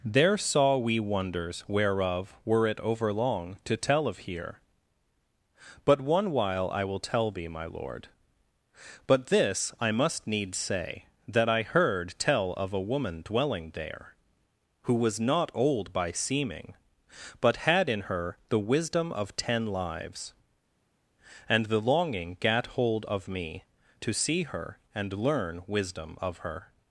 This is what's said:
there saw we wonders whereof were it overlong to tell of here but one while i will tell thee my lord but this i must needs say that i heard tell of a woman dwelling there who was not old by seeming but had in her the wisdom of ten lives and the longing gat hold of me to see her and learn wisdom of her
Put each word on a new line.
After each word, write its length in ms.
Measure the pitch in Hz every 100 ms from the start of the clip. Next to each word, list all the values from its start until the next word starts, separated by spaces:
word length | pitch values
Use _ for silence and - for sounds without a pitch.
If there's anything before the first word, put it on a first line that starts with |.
there 340 | 110 113 170 208
saw 400 | - 151 139 135
we 220 | 117 113
wonders 640 | 104 101 92 87 85 - -
whereof 680 | 101 104 98 92 90 98 -
were 220 | - 113
it 140 | 110 -
overlong 760 | 110 113 110 104 127 101 85 104
to 120 | - 113
tell 300 | - 147 139
of 120 | 90
here 400 | - 85 - - _ _ _ _ _ _ _ _ _ _ - -
but 160 | - 139
one 300 | 135 175 208
while 400 | 135 98 92 92
i 120 | 101
will 140 | 98 98
tell 300 | - 120 110
thee 180 | 92 82
my 200 | 80 82
lord 400 | 85 67 58 - _ _ _ _ _ _ - - -
but 220 | - 131 127
this 480 | 220 120 95 - -
i 120 | 113
must 340 | 110 160 -
needs 320 | - 107 98 92
say 480 | - 98 78 - - _ -
that 200 | 113 113
i 140 | 113
heard 540 | 107 170 165 95 87 -
tell 360 | - 131 95
of 200 | - 95
a 80 | 98
woman 400 | 98 139 113 82
dwelling 500 | 80 110 143 98 80
there 400 | 85 78 - - _ _ _ _ _ _ _
who 120 | -
was 240 | 120 117 107
not 320 | 113 165 160
old 400 | - 139 123 90
by 180 | 92 87
seeming 640 | - - 135 127 76 - - _ _ _ - - -
but 180 | 120 - -
had 180 | 180 165
in 140 | 107
her 360 | - 92 87 - _
the 100 | 113
wisdom 520 | 104 143 160 170 165
of 240 | 104 101
ten 320 | - - 117 110
lives 640 | 95 87 82 92 - - _ _ _ _ _ _ _ _ _ - - -
and 160 | 113
the 160 | 107 110
longing 560 | 110 151 170 101 85 90
gat 280 | 110 113 -
hold 380 | - 120 110 -
of 200 | 101 98
me 380 | 92 82 82 _ _ _ _
to 140 | -
see 300 | 107 - 170
her 360 | 156 87 - - _
and 200 | 107 101
learn 500 | 98 123 151 87 85 90
wisdom 500 | 104 92 - 80 80
of 180 | 92 82
her 360 | 87 78 - _ _